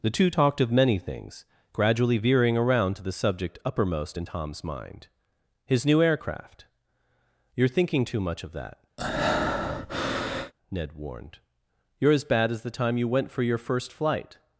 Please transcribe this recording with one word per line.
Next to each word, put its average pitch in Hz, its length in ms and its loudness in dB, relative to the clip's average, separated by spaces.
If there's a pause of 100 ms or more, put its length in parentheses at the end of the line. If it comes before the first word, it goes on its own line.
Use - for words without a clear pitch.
The 113 100 0
two 185 200 4
talked 143 300 2
of 117 120 2
many 127 260 4
things, 57 480 -10 (260)
gradually 117 460 2
veering 120 380 4
around 117 400 2
to - 60 -18
the 95 100 -4
subject 92 540 -2
uppermost 87 520 -2
in 87 100 -4
Tom's 78 400 -8
mind 64 440 -10 (600)
his 131 180 2
new 151 160 6
aircraft. - 640 -2 (920)
"You're 127 180 2
thinking 165 300 2
too 113 160 -2
much 85 240 -4
of 78 80 -14
that." 64 260 -10 (1900)
Ned 80 240 -6
warned. 73 460 -12 (600)
"You're 147 140 6
as 139 100 0
bad 113 280 2
as 113 100 -6
the 120 80 -8
time 120 280 -2
you 120 100 0
went 127 240 -2
for 131 100 -2
your 120 160 2
first - 340 -4
flight." - 460 -4 (220)